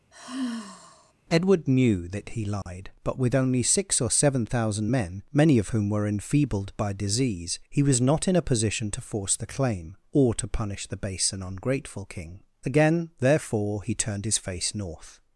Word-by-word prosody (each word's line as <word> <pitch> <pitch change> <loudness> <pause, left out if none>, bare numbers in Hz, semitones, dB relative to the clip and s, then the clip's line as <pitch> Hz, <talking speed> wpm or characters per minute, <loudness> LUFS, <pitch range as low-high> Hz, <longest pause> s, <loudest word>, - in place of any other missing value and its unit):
Edward 175 -2 +3
knew 115 -10 +3
that 100 +3 -9
he 115 - -6
lied, 95 -2 -8
but - - -4
with 125 0 0
only 130 -2 +2
six 195 - +4
or 115 -4 -1
seven 135 -6 +4
thousand 110 -1 -1
men, 100 -7 -2
many 145 -3 +6
of 95 -5 -1
whom 105 0 -1
were 105 0 -1
enfeebled 105 -1 -1
by 105 -3 -3
disease, 100 -3 -2
he 145 - +1
was 140 -3 +4
not 150 +8 +2
in 185 - +3
a 170 - +5
position 110 - -1
to 130 - -6
force 100 -5 -1
the 115 - -9
claim, 100 -9 -4 0.2
or 130 -7 +4
to - - -4
punish 100 -2 -7
the - - -10
base 95 -3 0
and 95 -2 -9
ungrateful 100 +2 -5
king. 95 -1 -14 0.2
Again, 160 +2 +3
therefore, 110 -7 +1
he 110 - -3
turned 105 -1 -3
his 110 -1 +3
face 90 0 -3
north. 95 -7 -11
110 Hz, 175 wpm, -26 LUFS, 100-130 Hz, 0.2 s, many